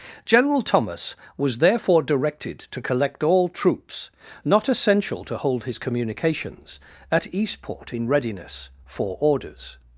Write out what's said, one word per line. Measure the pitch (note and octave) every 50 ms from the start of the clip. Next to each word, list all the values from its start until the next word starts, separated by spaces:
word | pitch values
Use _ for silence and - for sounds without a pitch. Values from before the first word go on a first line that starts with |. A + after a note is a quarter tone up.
| - - - - _
General | - A3 A#3+ C4+ C#4+ D4 C#4
Thomas | - - - E3 A#2 F#2+ E2+ - - - - _ - - _
was | - C#3+ C#3 A2+
therefore | A#2 D3+ F3+ A3+ A3+ - - F3 D#3+
directed | D3 B2 D3+ C3 C3+ D3+ - _ - G#2 D#2 - - _
to | - C3+
collect | - - C3 B2+ C#3 C#3+ - _ D3+
all | D#3 F3+ F#3 F3+ E3+
troops, | - - - F#3 C3+ - _ - - - - - _ _ - - - - _
not | - F#3+ G#3+ - -
essential | B3 - - A3 G3 G3+ F#3+ - A#2+ F2 F2+
to | - A#2+
hold | - - C#3 B2+ A#2+ -
his | C3 A#2
communications | - - B2+ A#2+ A#2+ A#2+ A2 G#2 - - E3 D#3 - - G2 - - - - - - - - - - - -
at | - E3 - - -
Eastport, | F#3+ A3 - - - - - - - - - -
in | A#2 A#2
readiness | A#2 C#3 D3 B2 A2+ G#2 F2+ D#2+ - - - - - - - -
for | - - - A2+ G2 F2+ -
orders. | D3 D3+ D3 C3 - G2 - - - - - - _ - _